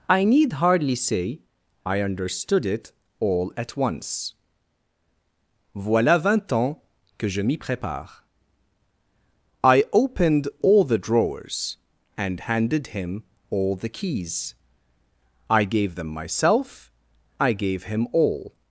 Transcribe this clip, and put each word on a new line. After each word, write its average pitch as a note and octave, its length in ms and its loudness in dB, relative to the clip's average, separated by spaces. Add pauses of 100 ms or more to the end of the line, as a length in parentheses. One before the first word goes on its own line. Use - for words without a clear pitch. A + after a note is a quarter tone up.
I F#3+ 160 4
need B3+ 280 4
hardly D3+ 420 2
say G#2+ 440 -4 (460)
I G2 160 -2
understood G2 640 -2
it G#2 260 -4 (280)
all F#2 360 0
at - 220 -8
once. - 560 -4 (1400)
Voilà A2+ 440 2
vingt G3+ 320 -2
ans B2+ 240 0 (420)
que G#2+ 120 -2
je G2 140 -4
m'y C3+ 140 0
prépare. F2 520 -6 (1500)
I C3 300 6
opened E3+ 540 2 (140)
all G3 220 6
the B2+ 140 2
drawers F#2+ 800 -2 (400)
and F#2+ 240 -4
handed A#2 460 -2
him F#2+ 360 -8 (280)
all G2 240 0
the A2+ 140 -8
keys; G#2+ 680 -6 (960)
I G#2+ 140 4
gave G2+ 280 -2
them E2 140 -8
myself, A2+ 840 -2 (480)
I C3 140 2
gave G2 300 -2
him G#2+ 280 -2
all. F2+ 420 0 (160)